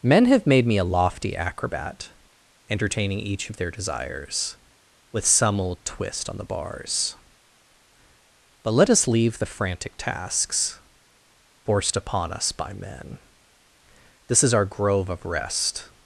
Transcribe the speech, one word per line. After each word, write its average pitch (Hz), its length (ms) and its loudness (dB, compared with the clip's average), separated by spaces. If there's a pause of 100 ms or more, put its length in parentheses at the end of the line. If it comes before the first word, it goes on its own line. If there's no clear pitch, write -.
Men 160 220 8
have 247 220 4
made 131 180 8
me 113 120 4
a 95 60 4
lofty 90 520 0
acrobat - 720 -6 (600)
Entertaining 104 500 -2
each 101 300 -6
of 107 80 -10
their 87 120 -4
desires 71 880 -8 (540)
With 107 140 -4
some 104 340 4
old 92 260 -4
twist - 420 -8
on 95 100 -10
the - 60 -10
bars. - 720 -6 (1500)
But 110 100 -2
let 160 160 6
us - 180 4
leave 117 300 2
the - 80 -2
frantic - 520 -6
tasks - 800 -4 (840)
Forced 101 320 0
upon 87 380 -4
us - 180 -4
by - 220 -8
men. 95 460 -14 (1080)
This - 160 4
is 120 100 4
our 104 120 4
grove 101 440 2
of 87 140 -6
rest. - 680 -4 (140)